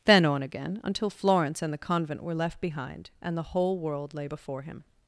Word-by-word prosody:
Then 200 -6 +11
on 140 -2 +3
again 170 - -6
until 200 +2 0
Florence 175 -6 +3
and 160 -2 -1
the 150 - -4
convent 165 -2 -1
were 170 - -4
left 165 0 -2
behind 150 -8 -6
and 170 -1 -3
the 165 - -2
whole 180 +3 +1
world 145 -3 -4
lay 145 -1 -6
before 145 -2 -8
him. 165 - -13
165 Hz, 215 wpm, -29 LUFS, 145-180 Hz, -, Then